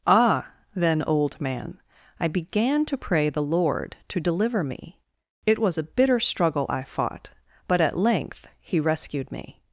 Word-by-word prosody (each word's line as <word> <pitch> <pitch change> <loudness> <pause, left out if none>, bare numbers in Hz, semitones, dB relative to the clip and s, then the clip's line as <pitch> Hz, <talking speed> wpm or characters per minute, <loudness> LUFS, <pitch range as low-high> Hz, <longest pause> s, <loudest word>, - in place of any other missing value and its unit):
Ah, - - +6 0.3
then, 165 -4 +2
old 150 0 0
man, 130 -4 -5 0.4
I 170 - +1
began 215 - +1
to 280 -2 -3
pray 155 -10 +1
the 150 0 -2
Lord 160 +1 0
to 185 - -2
deliver 195 +5 0
me! 145 +6 -9 0.5
It 220 0 +4
was 195 -7 +1
a 160 - 0
bitter 255 - +3
struggle 165 - +1
I 130 - -2
fought, 135 - -5 0.4
but 180 -1 +3
at 165 +1 +2
length 230 +4 0
He 175 - -1
rescued 155 -3 -1
me. - - -12
170 Hz, 160 wpm, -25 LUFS, 150-210 Hz, 0.5 s, Ah